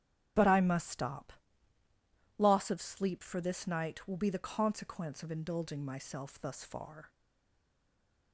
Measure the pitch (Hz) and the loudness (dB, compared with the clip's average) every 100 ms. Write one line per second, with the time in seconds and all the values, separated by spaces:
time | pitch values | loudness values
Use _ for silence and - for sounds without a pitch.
0 | _ _ _ - 202 190 185 175 - - | _ _ _ 4 8 8 6 2 -2 -6
1 | 123 143 - - _ _ _ _ _ _ | -6 -6 -14 -20 _ _ _ _ _ _
2 | _ _ _ - 208 196 - 180 - - | _ _ _ 4 6 6 4 -6 -6 -2
3 | 196 175 - 185 175 180 - 165 160 - | -2 -2 -6 -4 -4 -4 -4 -2 -4 -6
4 | - 180 208 180 - - 214 - - - | -8 -2 0 0 -4 0 0 0 -10 -8
5 | 165 131 160 160 160 170 160 147 143 135 | -8 -8 -6 -6 -2 -4 -4 -6 -6 -8
6 | - 143 139 - 143 - - 123 151 156 | -8 -10 -10 -8 -10 -10 -10 -10 -10 -14
7 | - _ _ _ _ _ _ _ _ _ | -20 _ _ _ _ _ _ _ _ _
8 | _ _ _ | _ _ _